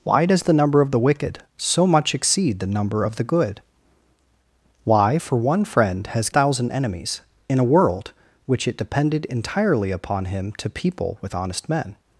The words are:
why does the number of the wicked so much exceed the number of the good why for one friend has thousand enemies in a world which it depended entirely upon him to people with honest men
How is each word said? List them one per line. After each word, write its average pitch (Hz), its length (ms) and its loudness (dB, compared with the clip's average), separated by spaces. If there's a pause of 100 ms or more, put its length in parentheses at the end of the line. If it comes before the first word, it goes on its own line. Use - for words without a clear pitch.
why 127 220 4
does 180 180 2
the 175 100 4
number 147 280 4
of 139 100 0
the 123 80 2
wicked 139 400 0 (180)
so - 280 0
much 160 300 2
exceed 139 440 0
the 95 60 -4
number 104 380 0
of 113 140 -4
the 117 60 -4
good 120 380 -2 (1200)
why 110 360 4
for - 160 -4
one 139 280 0
friend 98 440 0
has 113 220 -4
thousand 139 420 0
enemies 113 500 -6 (280)
in 131 100 2
a 127 40 4
world 120 480 2 (340)
which 123 220 0
it 113 100 -4
depended 151 480 -2
entirely 120 680 -2
upon 95 340 -4
him 95 320 -6
to 107 120 -6
people 104 500 -4
with - 160 -10
honest 90 320 -6
men 139 280 -4 (240)